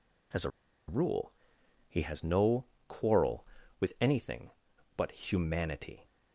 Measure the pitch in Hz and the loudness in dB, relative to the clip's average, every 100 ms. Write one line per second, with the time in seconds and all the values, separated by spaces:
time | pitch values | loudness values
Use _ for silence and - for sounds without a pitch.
0 | _ _ _ 98 71 - _ _ - 98 | _ _ _ -4 -4 -8 _ _ -6 -2
1 | 170 - - _ _ _ _ _ _ 87 | 0 -2 -4 _ _ _ _ _ _ -4
2 | 80 76 82 90 107 120 - _ _ - | -4 -6 2 4 4 2 -4 _ _ -4
3 | 110 104 69 57 - - - _ 95 - | 4 4 4 -2 -12 -20 -20 _ -4 0
4 | 123 143 - 58 - _ _ _ _ - | 0 0 -4 -12 -12 _ _ _ _ -4
5 | 85 - - 95 82 85 80 73 - - | -4 -6 -2 0 0 -2 -2 -6 -10 -16
6 | - _ _ | -20 _ _